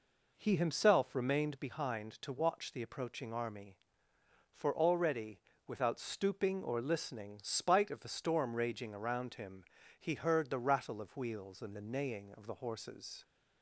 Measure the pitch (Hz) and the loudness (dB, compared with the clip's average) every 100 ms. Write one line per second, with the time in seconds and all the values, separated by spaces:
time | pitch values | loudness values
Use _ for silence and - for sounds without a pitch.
0 | _ _ _ _ 214 170 170 - 214 170 | _ _ _ _ 2 4 2 6 8 8
1 | 127 135 123 143 151 147 135 - 139 110 | 4 0 2 2 0 -2 -8 -4 -2 -2
2 | 107 - - 127 160 - - 135 113 - | -6 -10 -8 0 0 0 -10 -8 -8 -6
3 | 123 - 117 117 117 104 98 95 _ _ | -6 -6 -6 -4 -4 -6 -14 -18 _ _
4 | _ _ _ _ _ - 151 - 165 175 | _ _ _ _ _ -2 -2 4 4 4
5 | 170 123 110 101 _ _ - 120 120 - | 2 0 -6 -12 _ _ -12 0 0 0
6 | - - 196 196 190 190 143 120 131 160 | -8 0 0 2 0 0 0 0 2 0
7 | - 117 101 104 - - - 190 208 - | -2 -8 -10 -10 -4 -2 6 6 4 -4
8 | - - 165 165 127 117 120 110 113 101 | -8 -4 2 2 2 0 0 -2 -8 -4
9 | 113 123 127 - 98 95 - - - - | -2 -2 -4 -8 -10 -10 -18 -20 -20 -10
10 | - 151 147 160 139 135 123 139 - 107 | -6 -2 2 2 2 0 4 2 2 -8
11 | 101 - 120 107 98 92 110 104 104 131 | -6 -4 -4 -4 -8 -10 -8 -8 -4 -2
12 | 139 107 101 110 107 107 123 110 - 107 | -2 -4 -10 -12 -10 -4 -4 -4 -8 -12
13 | - - - _ _ _ | -12 -14 -18 _ _ _